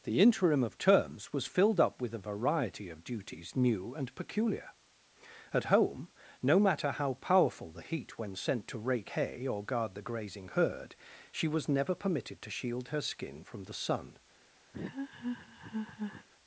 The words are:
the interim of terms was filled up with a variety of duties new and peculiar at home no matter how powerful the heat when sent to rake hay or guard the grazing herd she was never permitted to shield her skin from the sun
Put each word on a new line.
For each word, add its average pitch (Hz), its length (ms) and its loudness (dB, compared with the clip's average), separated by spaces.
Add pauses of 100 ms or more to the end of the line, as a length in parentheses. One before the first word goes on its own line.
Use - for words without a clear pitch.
the 113 160 0
interim 170 440 6
of - 160 -2
terms 107 520 4
was 135 140 -2
filled 196 340 4
up 120 220 2
with 117 140 -2
a 104 140 -6
variety 107 600 0
of 80 140 -12
duties - 520 -8
new 120 380 2
and 139 220 -6
peculiar 202 560 -2 (840)
at 131 120 2
home 147 460 2 (300)
no 143 180 4
matter 175 300 2
how 139 260 -2
powerful 139 560 2
the 92 120 -12
heat - 340 -6
when 101 180 -6
sent 120 340 -2
to 113 100 -8
rake 113 320 -2
hay 123 360 -4
or 104 200 -2
guard 113 320 -2
the 107 60 -8
grazing 104 460 -8
herd 101 460 0 (380)
she - 160 -2
was 151 180 0
never 139 300 2
permitted - 460 -2
to 107 80 -12
shield 123 380 -4
her 151 120 -2
skin 76 420 -8
from 98 220 -12
the - 80 -12
sun 87 480 -4 (2250)